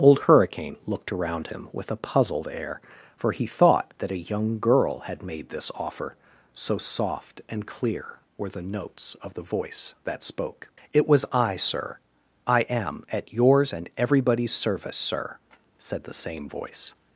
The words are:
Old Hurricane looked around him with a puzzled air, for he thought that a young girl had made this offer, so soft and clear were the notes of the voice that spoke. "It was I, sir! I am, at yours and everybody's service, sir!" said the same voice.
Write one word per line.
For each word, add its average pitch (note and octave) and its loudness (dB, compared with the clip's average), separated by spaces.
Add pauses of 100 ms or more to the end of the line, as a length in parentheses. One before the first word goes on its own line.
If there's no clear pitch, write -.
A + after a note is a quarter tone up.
Old C#3 8
Hurricane G#2+ 4 (100)
looked - -6
around E2+ -4
him - -12
with - -8
a G#2+ -2
puzzled F2+ 0
air, D2+ -8 (340)
for A#2+ -2
he A#2+ -4
thought - 4
that G2 -4
a G2 -4
young G#2+ -4
girl G#2+ 2
had - -10
made D#2+ -8
this - -6
offer, D2 -8 (380)
so - -2
soft - -4
and G#2+ -8
clear G2+ -6 (180)
were G2+ -8
the F#2 -10
notes F#2+ -8
of - -12
the F2 -8
voice - -4 (100)
that - -6
spoke. - -6 (200)
"It D3 4
was D3 4
I, A#2 2
sir! - 0 (480)
I A#2+ 4
am, G2+ -4
at G#2 -6
yours C3 4
and E2+ -8
everybody's A#2+ 2
service, - -2
sir!" - -4 (400)
said - -4
the - -6
same D#2 -4
voice. - -4 (200)